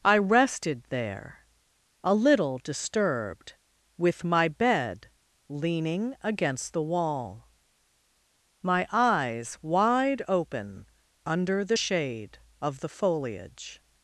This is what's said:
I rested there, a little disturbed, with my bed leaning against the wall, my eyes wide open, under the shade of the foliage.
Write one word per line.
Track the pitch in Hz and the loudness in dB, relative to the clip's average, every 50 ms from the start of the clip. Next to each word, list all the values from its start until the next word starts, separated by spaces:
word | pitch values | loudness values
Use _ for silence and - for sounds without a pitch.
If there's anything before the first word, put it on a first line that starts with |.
| - | 6
I | 196 208 | 6 4
rested | 208 202 190 220 240 269 262 - - - 170 139 120 - _ | 6 4 6 6 6 6 4 0 -4 -4 -4 -4 -4 -6 _
there, | 131 127 117 104 98 101 - - - - _ _ _ _ _ _ _ _ _ _ _ _ - | -4 -2 -2 -2 -4 -8 -10 -14 -18 -20 _ _ _ _ _ _ _ _ _ _ _ _ 0
a | 180 202 | 2 2
little | 214 226 285 - - 165 139 131 | 4 6 6 6 6 4 -2 -2
disturbed, | 131 _ - 139 - - - - 220 208 180 135 117 107 98 92 _ _ - - _ _ _ _ _ _ _ _ | -6 _ -8 -6 -6 -8 -4 0 0 2 2 0 0 -2 -6 -8 _ _ -20 -20 _ _ _ _ _ _ _ _
with | - 170 175 165 - - | 0 2 2 2 0 -2
my | 170 170 165 165 | 0 2 2 2
bed | 165 151 _ 226 254 226 160 127 110 87 107 - - _ _ _ _ _ _ _ | 2 0 _ 2 2 4 2 0 -2 -6 -10 -14 -20 _ _ _ _ _ _ _
leaning | - 143 147 151 170 170 165 160 160 165 185 220 254 269 _ - | -12 -8 -4 -2 -2 0 0 -2 -2 -2 -2 -4 -6 -6 _ -6
against | 214 220 - 180 143 135 127 - - | -4 -2 0 -2 -2 -2 -4 -8 -6
the | - 170 | -4 -4
wall, | 151 156 175 175 170 156 147 135 120 98 95 113 - _ _ _ _ _ _ _ _ _ _ _ _ _ _ _ _ _ _ _ _ _ _ _ | -2 0 0 0 0 -2 -2 -4 -6 -8 -12 -16 -20 _ _ _ _ _ _ _ _ _ _ _ _ _ _ _ _ _ _ _ _ _ _ _
my | - 185 180 180 180 - | -2 0 0 0 0 0
eyes | - 226 247 240 208 160 135 120 117 117 117 - - - | 0 2 4 4 2 2 0 -2 -4 -6 -8 -10 -14 -12
wide | - 156 165 185 208 226 247 254 269 277 277 233 - | -4 0 2 4 4 4 2 2 2 0 -2 -4 -2
open, | - 190 180 160 _ - 120 101 101 98 98 98 _ _ _ _ _ _ _ _ | 0 0 0 0 _ -6 -8 -8 -8 -12 -16 -18 _ _ _ _ _ _ _ _
under | 160 160 180 180 180 190 196 202 | -2 -2 0 0 0 0 -2 0
the | 180 | 0
shade | 226 226 - - 196 170 147 131 117 113 104 98 - - _ _ _ _ | 0 0 0 0 0 0 0 -2 -6 -8 -12 -14 -18 -20 _ _ _ _
of | 139 147 139 135 | -6 -6 -4 -4
the | - 151 | -10 -10
foliage. | - - 214 190 165 156 135 120 104 92 92 - - - - - - - _ _ _ _ | -4 0 0 2 2 0 -2 -4 -6 -8 -12 -14 -16 -16 -18 -18 -18 -20 _ _ _ _